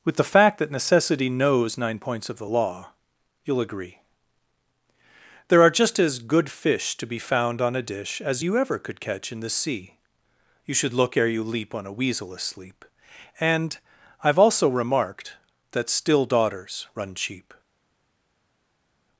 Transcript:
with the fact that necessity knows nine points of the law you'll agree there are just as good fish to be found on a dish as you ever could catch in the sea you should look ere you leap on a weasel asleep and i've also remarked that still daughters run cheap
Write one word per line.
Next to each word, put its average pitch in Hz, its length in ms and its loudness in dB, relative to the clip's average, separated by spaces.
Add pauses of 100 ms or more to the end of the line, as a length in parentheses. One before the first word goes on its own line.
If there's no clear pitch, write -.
with 160 120 -2
the 151 80 2
fact 202 340 6
that 151 140 -2
necessity 139 580 2
knows 127 480 2
nine 113 220 -4
points 113 280 -8
of 117 120 -10
the 107 80 -10
law 101 460 -2 (520)
you'll 135 160 -2
agree 101 380 -8 (1500)
there 170 120 8
are 165 100 10
just 220 280 0
as 147 200 2
good 135 300 0
fish - 500 -2
to 123 100 -10
be 117 100 -8
found 120 460 -2
on 123 120 0
a 127 60 -2
dish 101 420 -10
as 139 220 -4
you 185 140 -2
ever 254 220 -2
could - 200 -10
catch - 320 -8
in 113 100 -10
the 113 100 -8
sea 104 420 -4 (760)
you 139 80 -6
should 127 200 -2
look 127 220 2
ere 117 120 4
you 113 160 -2
leap 113 320 -6
on 98 100 -8
a 98 60 -10
weasel 110 420 -4
asleep - 500 -12 (540)
and 160 380 0 (480)
i've 147 140 4
also 202 300 6
remarked 123 680 -2 (360)
that 120 180 -2
still 147 360 2
daughters 107 720 -2
run 98 180 -8
cheap - 400 -10 (1700)